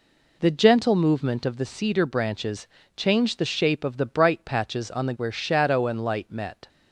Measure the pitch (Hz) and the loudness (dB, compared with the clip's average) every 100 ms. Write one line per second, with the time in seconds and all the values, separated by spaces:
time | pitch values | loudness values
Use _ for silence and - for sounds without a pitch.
0 | _ _ _ _ 170 151 220 240 240 190 | _ _ _ _ 0 6 6 6 4 2
1 | 160 147 135 120 131 120 131 - 214 190 | 4 2 0 -2 -4 -4 -8 -4 -2 0
2 | 156 123 110 107 110 104 - _ _ - | 0 0 -2 -4 -6 -8 -12 _ _ -4
3 | 190 214 240 - 151 - 156 156 139 123 | 0 2 0 -2 -4 0 0 0 -4 -4
4 | 127 - 165 160 - 127 107 123 113 123 | -4 4 2 2 -4 -4 -4 -6 -6 -4
5 | 131 120 117 - - 156 147 135 120 113 | -4 -4 -6 -6 -2 2 2 2 0 -2
6 | 113 107 - 110 98 - - _ _ | -2 -4 -6 -8 -8 -10 -20 _ _